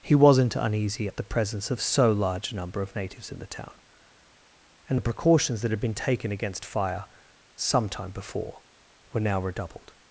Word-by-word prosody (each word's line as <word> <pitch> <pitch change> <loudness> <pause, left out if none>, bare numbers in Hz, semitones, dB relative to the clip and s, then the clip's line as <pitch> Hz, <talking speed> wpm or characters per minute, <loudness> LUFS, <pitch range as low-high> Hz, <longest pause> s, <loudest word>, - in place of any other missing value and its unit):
He 150 - +4
wasn't 140 -4 +8
uneasy 105 -1 -1
at 100 - -7
the - - -3
presence 105 0 -2
of 125 -4 -2
so 120 -5 +5
large 100 +1 -1
a - - -8
number 90 +1 -5
of 95 0 -7
natives 95 -3 -8
in - - -11
the - - -11
town, - - -12 1.1
and 130 - +1
the 125 - +2
precautions 125 -2 +3
that 115 - 0
had 110 -1 -2
been 110 -3 -2
taken 115 -2 -1
against 100 -2 -5
fire, 95 -3 -3 0.5
some 110 -5 +2
time 95 0 -8
before, - - -8 0.5
were 115 - -1
now 100 -3 0
redoubled. 95 -1 -8
105 Hz, 185 wpm, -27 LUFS, 100-120 Hz, 1.1 s, wasn't